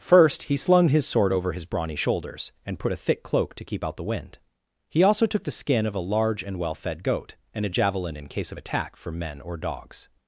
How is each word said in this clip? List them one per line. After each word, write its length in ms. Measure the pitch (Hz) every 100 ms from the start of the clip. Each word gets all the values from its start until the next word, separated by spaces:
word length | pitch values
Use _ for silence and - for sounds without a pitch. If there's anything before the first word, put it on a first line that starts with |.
First 420 | - 180 160 -
he 140 | - 139
slung 320 | - 180 175
his 180 | 151 -
sword 240 | 120 98
over 220 | 95 90
his 140 | 85 82
brawny 280 | 95 82
shoulders 560 | 78 135 95 73 - - _
and 140 | - 95
put 120 | 117
a 60 | 90
thick 240 | - -
cloak 320 | - 135 85
to 80 | -
keep 200 | - 98
out 140 | 80 78
the 60 |
wind. 360 | 87 107 76 - _ _ _ _ _
He 140 | 156
also 240 | 190 208 220
took 160 | 214
the 80 | -
skin 340 | - - 120
of 80 | 107
a 60 | 98
large 440 | 87 107 110 104
and 140 | 92 95
well 160 | 82
fed 300 | 78 90 80
goat, 320 | 117 101 - - _
and 120 | 107
a 40 | 104
javelin 480 | 104 101 95 87 76
in 100 | 73
case 240 | - 92
of 80 | 78
attack 380 | - 135 78
from 240 | - 87 82
men 220 | 82 71
or 160 | 76 82
dogs. 520 | 85 67 - - - _